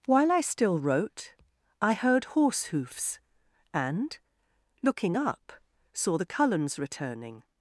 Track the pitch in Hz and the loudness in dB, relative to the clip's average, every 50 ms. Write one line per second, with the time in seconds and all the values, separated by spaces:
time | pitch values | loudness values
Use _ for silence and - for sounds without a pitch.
0 | _ - 262 262 294 330 359 349 302 - - - 233 202 175 156 139 143 131 147 | _ 4 4 6 6 6 4 2 2 0 0 0 2 2 2 2 2 2 2 2
1 | 208 - _ - - - - _ - _ _ _ _ _ _ _ 208 214 220 - | 0 -2 _ -16 -18 -18 -20 _ -20 _ _ _ _ _ _ _ 0 0 2 2
2 | 247 254 254 262 254 - - 311 302 269 - - - - - 147 127 - - - | 2 2 2 2 0 0 2 4 4 4 2 -2 -6 -4 -4 -4 -4 -6 -10 -8
3 | - - - - _ _ _ _ _ _ _ _ _ _ - 147 131 131 147 190 | -8 -8 -8 -10 _ _ _ _ _ _ _ _ _ _ -4 -2 -2 -2 -2 -4
4 | 269 311 - - _ _ _ _ _ _ _ _ _ _ _ _ - 269 262 - | -4 -6 -8 -16 _ _ _ _ _ _ _ _ _ _ _ _ -2 -2 0 0
5 | - 180 170 247 294 - - _ _ - - - _ _ _ _ _ _ _ - | -2 0 0 0 -2 -2 -6 _ _ -20 -20 -20 _ _ _ _ _ _ _ -4
6 | - 202 165 165 185 _ - - 294 269 202 156 151 143 - - 139 139 - - | -2 -2 0 -2 -2 _ 0 0 2 2 2 0 0 -2 -4 -6 -8 -8 -6 -8
7 | 147 127 120 113 120 117 113 110 _ _ _ _ | -8 -8 -6 -8 -12 -14 -14 -16 _ _ _ _